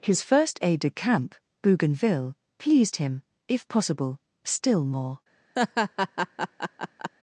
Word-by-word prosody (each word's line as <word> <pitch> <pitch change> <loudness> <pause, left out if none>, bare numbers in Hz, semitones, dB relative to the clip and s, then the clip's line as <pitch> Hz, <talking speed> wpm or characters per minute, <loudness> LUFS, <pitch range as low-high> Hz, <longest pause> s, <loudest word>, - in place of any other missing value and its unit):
His 195 -4 +3
first 295 +3 +4
aide 165 -4 +2
de 145 0 0
camp, 235 - 0 0.3
Bougainville, 160 - +2 0.2
pleased 280 -9 +4
him, 135 -4 -3 0.3
if 250 -1 -1
possible, 140 - -1 0.2
still 215 - +2
more. 135 0 -4
170 Hz, 100 wpm, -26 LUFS, -, 0.3 s, first